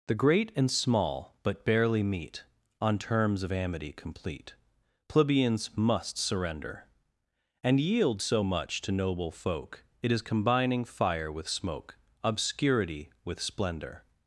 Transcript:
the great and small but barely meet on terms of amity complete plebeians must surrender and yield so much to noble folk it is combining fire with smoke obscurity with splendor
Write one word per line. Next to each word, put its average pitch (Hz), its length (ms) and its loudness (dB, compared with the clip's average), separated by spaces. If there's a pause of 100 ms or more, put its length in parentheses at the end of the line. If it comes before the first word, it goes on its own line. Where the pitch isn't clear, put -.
the 117 80 2
great 165 400 4
and 131 140 4
small 87 720 0
but 101 200 0
barely 113 380 4
meet 95 420 -4 (380)
on 110 160 2
terms 104 460 0
of 90 80 -4
amity 90 420 -4
complete - 600 -10 (520)
plebeians 135 680 2
must 107 400 0
surrender 85 720 -4 (760)
and 131 160 4
yield 160 440 2
so 107 240 2
much 90 380 -2
to 101 100 -4
noble 92 400 0
folk - 520 -6 (200)
it 117 80 0
is 113 100 0
combining 123 600 0
fire 82 480 -2
with 76 160 -8
smoke - 500 -6 (260)
obscurity 107 880 -2 (120)
with 87 180 -6
splendor 82 640 -6 (220)